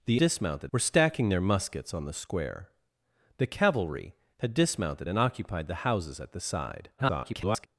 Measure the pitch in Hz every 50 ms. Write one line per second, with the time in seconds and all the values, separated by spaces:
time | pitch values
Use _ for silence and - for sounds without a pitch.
0 | _ - 117 123 165 170 - - - 82 73 69 - - - 123 - - - 170
1 | 160 156 160 - 120 104 95 90 92 98 104 95 - - - - - - - 82
2 | 73 73 78 - - - - 90 76 62 50 - 95 _ _ _ _ _ _ _
3 | _ _ _ _ _ _ _ - 135 - - - 202 208 156 117 90 78 71 55
4 | 50 85 - _ _ _ _ _ - 120 113 156 170 160 - - 95 78 73 -
5 | - 85 92 110 120 127 - - 101 - - 82 78 78 85 - - 127 117 98
6 | 85 76 65 - 65 - - 90 - - - 87 69 57 - - - - _ _
7 | 135 135 82 69 64 - - - - 98 110 - - _ _